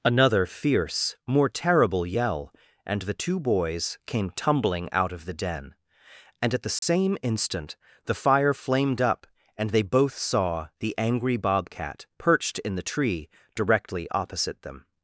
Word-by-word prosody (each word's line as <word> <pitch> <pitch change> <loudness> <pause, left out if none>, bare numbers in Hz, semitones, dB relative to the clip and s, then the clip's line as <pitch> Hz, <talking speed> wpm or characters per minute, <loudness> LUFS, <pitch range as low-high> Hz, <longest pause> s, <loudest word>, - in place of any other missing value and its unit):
Another 120 -6 +5
fierce, - - 0
more 140 +2 +4
terrible 135 - +3
yell, 105 -7 -2 0.4
and 100 0 -2
the 105 +2 -3
two 180 - -2
boys 85 - -1
came 100 -6 -2
tumbling 90 -8 0
out 95 -1 +1
of 85 -3 -11
the 90 - -7
den, 80 -5 -6 0.7
and 120 +1 +2
at - - -3
the - - -1
same 190 +3 +1
instant 105 - -2 0.3
the - - -1
fire 140 +1 +4
flamed 130 -1 0
up 125 - +1 0.3
and 110 -1 -2
they 110 -1 +5
both 130 +7 +2
saw 85 -9 -1
the 110 -1 -3
angry 120 +2 +1
bobcat 95 -5 -2
perched - - +2
in 100 -3 -4
the 90 - -4
tree 100 - -2 0.3
directly - - +1
opposite - - -2
them. - - -14
110 Hz, 150 wpm, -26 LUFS, 90-130 Hz, 0.7 s, Another